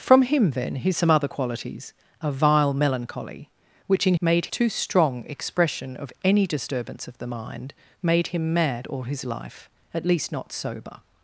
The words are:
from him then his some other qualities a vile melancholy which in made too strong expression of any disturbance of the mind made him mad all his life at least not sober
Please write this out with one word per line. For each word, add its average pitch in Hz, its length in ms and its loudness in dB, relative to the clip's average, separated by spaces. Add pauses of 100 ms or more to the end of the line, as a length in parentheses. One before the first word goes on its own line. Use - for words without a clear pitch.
from 262 220 8
him 247 280 2
then 131 260 -4
his 165 200 0
some 165 140 2
other 143 180 4
qualities 127 640 -6 (300)
a 156 80 -2
vile 147 420 6
melancholy 127 760 -2 (380)
which 190 180 2
in 185 140 4
made 170 280 2
too 240 220 0
strong 131 560 0
expression 139 720 -4
of 139 160 -10 (120)
any 196 220 4
disturbance 131 600 -6
of - 120 -16
the 123 80 -8
mind 123 480 -10 (280)
made 170 260 2
him 160 260 -2
mad 135 320 0
all 131 160 -6
his 135 200 -6
life 120 460 -8 (240)
at 170 140 -4
least 175 260 0
not - 180 -8
sober - 520 -8 (200)